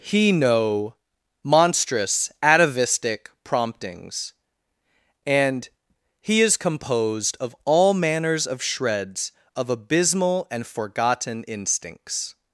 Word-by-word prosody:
He 205 0 +3
know 115 - +1 0.5
monstrous, 155 +3 +3
atavistic 145 -8 +3
promptings, 115 -6 -5 0.9
and 135 -3 +1 0.5
he 215 +1 +1
is 225 -2 +6
composed 110 - -2
of 125 -2 -6
all 180 +7 +5
manners 160 -3 0
of 130 0 -7
shreds 100 -6 -3 0.2
of 130 -1 -4
abysmal 175 - +1
and 120 0 -7
forgotten 115 +2 -3
instincts." 100 -4 -4
130 Hz, 90 wpm, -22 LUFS, 115-165 Hz, 0.9 s, is